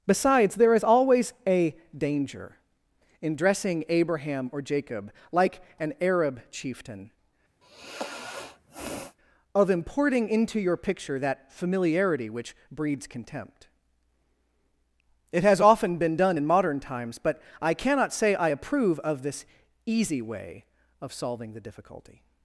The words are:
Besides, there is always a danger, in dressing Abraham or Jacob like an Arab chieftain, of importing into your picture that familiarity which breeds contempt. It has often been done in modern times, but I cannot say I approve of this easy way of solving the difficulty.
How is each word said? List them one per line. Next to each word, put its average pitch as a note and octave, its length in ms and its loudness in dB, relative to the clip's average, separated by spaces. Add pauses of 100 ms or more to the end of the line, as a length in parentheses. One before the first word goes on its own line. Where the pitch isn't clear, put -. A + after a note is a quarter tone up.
Besides, A#3+ 480 4
there A3+ 180 6
is A3 100 4
always B3 500 6 (120)
a F3+ 300 2 (200)
danger, C#3 600 -4 (640)
in D#3 140 -2
dressing F3 520 0
Abraham D#3 640 0
or C#3+ 100 -6
Jacob B2+ 500 -4 (200)
like F3+ 300 2 (180)
an D#3 220 -4
Arab E3 480 0
chieftain, A2+ 640 -12 (2500)
of G3 160 4
importing A#3+ 580 0
into A3 320 0
your F3 160 0
picture D#3+ 420 -6
that C3+ 320 -4
familiarity F3 760 0
which A#2 260 -10 (180)
breeds D3 340 -4
contempt. - 600 -14 (1600)
It F3 140 0
has G3+ 160 6
often G#3 360 6
been D#3+ 200 -2
done F3+ 220 2
in D3 100 -2
modern D#3+ 340 2
times, A#2+ 380 -10
but - 240 -4 (180)
I E3 140 0
cannot B3+ 400 0
say G#3 200 2
I E3 160 0
approve E3 520 0
of D3 240 -4
this C#3+ 200 -8 (440)
easy G#3 340 -2
way G2 440 -12 (360)
of C3+ 100 -12
solving A#2 420 -8
the A2+ 60 -14
difficulty. - 680 -20 (200)